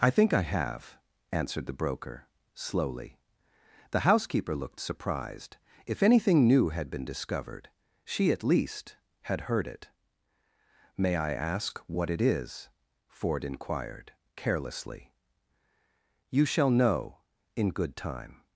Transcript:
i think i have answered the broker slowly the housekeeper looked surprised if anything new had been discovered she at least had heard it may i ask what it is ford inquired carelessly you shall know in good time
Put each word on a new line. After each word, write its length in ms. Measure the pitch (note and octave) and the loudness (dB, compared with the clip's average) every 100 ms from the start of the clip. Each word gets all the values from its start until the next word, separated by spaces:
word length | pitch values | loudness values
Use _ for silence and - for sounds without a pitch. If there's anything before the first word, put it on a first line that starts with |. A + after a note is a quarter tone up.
i 60 | B2 | 4
think 240 | E3 G#3+ | 4 4
i 80 | B2 | 4
have 560 | D#2+ F#2+ B1 A1+ - - _ _ _ | 0 0 -2 -6 -14 -20 _ _ _
answered 360 | E2 C#2+ - B1+ | -2 -2 -4 -6
the 60 | |
broker 520 | C2+ D#2 C2+ C#2 A#1+ _ _ _ | -4 -4 -4 -8 -12 _ _ _
slowly 640 | - - F#2 D2 B1 A1+ _ _ _ _ _ _ - _ | -14 -4 -2 0 -4 -12 _ _ _ _ _ _ -20 _
the 80 | G#2 | 0
housekeeper 560 | D#3+ G#3+ - A#2 - | 4 4 2 -2 -2
looked 240 | D2+ C2+ - | -4 -6 -8
surprised 800 | - D#2+ G2+ C#2+ A1 G#1 - - _ - | -8 -6 -4 -4 -6 -12 -16 -20 _ -18
if 160 | - A2 | -8 2
anything 460 | G3+ A#3+ - E3 A#2 | 6 6 6 6 8
new 220 | C3+ F2 | 6 4
had 200 | D#2+ D2 | 0 -4
been 160 | C#2+ | -6
discovered 640 | C2 - - D2+ A#1 G#1 - _ _ _ | -6 -8 -6 -6 -6 -14 -16 _ _ _
she 280 | - - G3 | -10 0 2
at 120 | A2 | 2
least 520 | A#2 D#3+ C#2 - - - _ _ | 2 2 2 -8 -16 -20 _ _
had 200 | - F#2 | -6 -6
heard 260 | - A2+ - | 0 -2 -2
it 220 | - - _ _ _ _ _ _ _ _ _ _ - | -8 -18 _ _ _ _ _ _ _ _ _ _ -2
may 180 | F#2 | 0
i 180 | F2 D#2 | 2 0
ask 440 | B1 D#2+ F#2+ - - | -2 -2 -4 -6 -10
what 240 | - F2 E2 | -6 -4 -2
it 100 | E2+ | 0
is 500 | B2 D#2+ A#1+ - - _ _ _ _ | 2 0 -4 -14 -18 _ _ _ _
ford 360 | - F#2 D2 | -4 -2 -2
inquired 720 | C#2 C2+ - D2+ A1+ G#1+ - _ _ | -4 -8 -6 -6 -6 -12 -20 _ _
carelessly 800 | - B2 E2+ C2 - - A1 - _ _ _ _ _ _ _ _ _ _ _ _ | -8 -2 -2 -4 -10 -12 -14 -16 _ _ _ _ _ _ _ _ _ _ _ _
you 140 | B2+ | 2
shall 260 | D3 - C#3 | 2 2 4
know 480 | B2 B2 D#2 A1 - _ _ _ | 4 4 2 -4 -14 _ _ _
in 140 | - G2+ | -2 -2
good 260 | E2+ D#2+ | 0 -4
time 460 | - E2 B1+ G#1+ - _ | -4 -8 -8 -12 -18 _